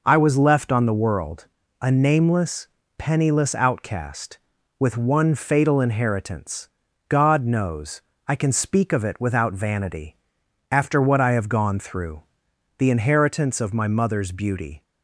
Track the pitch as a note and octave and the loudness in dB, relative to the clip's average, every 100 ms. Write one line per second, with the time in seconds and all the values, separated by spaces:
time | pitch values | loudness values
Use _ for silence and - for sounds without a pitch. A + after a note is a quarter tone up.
0 | A2+ D#3 D3+ C3+ D3 D3 - B2+ A#2+ G#2+ | 4 4 4 4 4 4 2 0 2 2
1 | A2+ G2+ D2+ D#2+ _ _ _ _ B2+ C3 | 0 0 -4 -10 _ _ _ _ 0 2
2 | C#3 D#3 E3 F3 E3+ - - _ _ - | 4 4 4 2 0 -6 -14 _ _ -10
3 | - D#3+ D#3+ D3+ D3 - B2+ A#2+ - F#2 | -2 0 2 2 0 0 0 -2 -8 -10
4 | D2 - - - _ _ _ _ C3 A#2+ | -10 -14 -18 -20 _ _ _ _ -2 0
5 | A#2+ D3 D#3+ D3 - D3 D#3 C#3 B2 A2 | 0 2 2 0 0 2 2 2 0 0
6 | A#2+ G2 - D#2 - - - _ _ _ | -2 -2 -6 -12 -10 -14 -14 _ _ _
7 | _ C#3+ D3+ D#3 A#2 A#2 F#2+ D#2 D2+ - | _ 2 2 2 0 0 -2 -6 -10 -16
8 | _ _ - C#3+ C#3 A#2+ - G3 F#3 C#3+ | _ _ -6 -2 0 -2 0 0 0 0
9 | G#2 - B2 A#2+ A2+ F#2+ G#2+ G#2 F#2+ D#2+ | -2 -2 -2 0 -2 -2 -4 -2 -4 -8
10 | D#2 _ _ _ _ _ _ C#3 C#3 D3 | -12 _ _ _ _ _ _ -2 0 2
11 | C3+ C#3 B2 A#2+ G#2+ A#2 G#2 G2 - F#2 | 2 4 2 0 0 0 0 -2 -6 -8
12 | E2 D#2 _ _ _ _ _ _ C3 A#2 | -8 -10 _ _ _ _ _ _ 0 2
13 | G#2+ D3+ D3 - C#3 - A2 A2+ G#2+ A2 | 2 2 2 0 -4 -2 -4 -2 0 0
14 | A#2 G#2+ F#2+ F2+ G#2 F#2 D2+ D2 _ _ | 0 -2 -4 -4 -4 -4 -8 -14 _ _